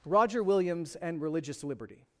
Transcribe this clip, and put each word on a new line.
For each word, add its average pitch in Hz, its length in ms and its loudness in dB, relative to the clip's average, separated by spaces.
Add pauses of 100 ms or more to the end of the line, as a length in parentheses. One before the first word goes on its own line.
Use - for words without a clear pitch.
Roger 214 360 4
Williams 180 540 2
and 170 260 -4
Religious 151 420 -4
Liberty. 117 420 -10 (160)